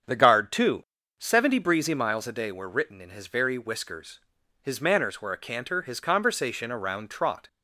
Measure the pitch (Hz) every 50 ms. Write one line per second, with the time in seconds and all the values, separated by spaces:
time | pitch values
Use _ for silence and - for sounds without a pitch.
0 | _ - 123 107 131 123 113 107 104 - - - 240 202 123 - - _ _ _
1 | _ _ _ _ - - - 233 240 294 262 240 175 175 170 160 147 160 156 135
2 | 120 107 110 110 110 120 113 120 113 104 95 92 95 92 90 135 151 - 104 95
3 | 90 90 95 104 95 90 - 120 127 131 127 123 - 110 110 - - - 85 80
4 | - - - _ _ _ _ _ _ _ _ _ _ 139 131 120 139 175 202 196
5 | 131 101 - - 107 98 92 - - - 117 120 127 - 185 180 175 - 120 -
6 | - 165 175 202 214 240 - - 143 123 110 - 117 117 123 113 95 95 95 104
7 | 110 - - - 170 151 95 - - - _ _